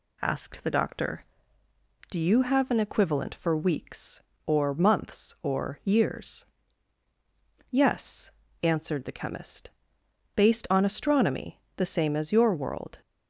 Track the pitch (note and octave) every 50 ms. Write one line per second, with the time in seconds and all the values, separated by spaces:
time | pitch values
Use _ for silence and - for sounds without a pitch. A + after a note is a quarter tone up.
0 | _ _ _ _ - - - - - - - - - - - C#3 C#3 - - -
1 | D3 - - D#3+ - _ _ _ _ _ _ _ _ _ _ _ _ _ _ _
2 | - _ - E3+ D#3+ E3+ G#3+ B3+ B3+ B3+ C4+ C4+ C4 C4 A#3+ A3+ G#3+ G#3 - -
3 | G3+ D#3+ D#3 C3+ B2+ - - - - F3 D#3+ D#3 F3 F#3 D#3+ - - - - -
4 | - - - - _ _ _ _ _ - D3+ D3+ C#3+ C#3+ C#3 D3+ F3+ G#3 G#3 -
5 | - - - - - - - _ - C#3+ C3+ C3+ - - C#3 - _ G3 G3+ A3+
6 | G#3 C#3 - - - - - - - _ _ _ _ _ _ _ _ _ _ _
7 | _ _ _ _ _ _ _ _ _ _ _ _ _ _ - B3+ C#4+ B3 - -
8 | - - - - - - _ _ _ _ _ _ - E3 D#3+ D#3 - - D#3 C#3
9 | B2 - - - - - - - - - - - _ - _ _ _ _ _ _
10 | _ _ _ _ _ _ _ - G3+ A3 A3+ - - - F#3+ F#3+ G3 G3 - -
11 | - D4 D4 C#4 G#3+ D3 C3 - - - - _ _ _ _ - F#3 - - F3
12 | D#3 D3+ D3 D3+ D#3 - G#3+ A3 A#3+ A3+ F#3 C#3+ C#3 - C#2+ - - - - -
13 | _ _ _ _ _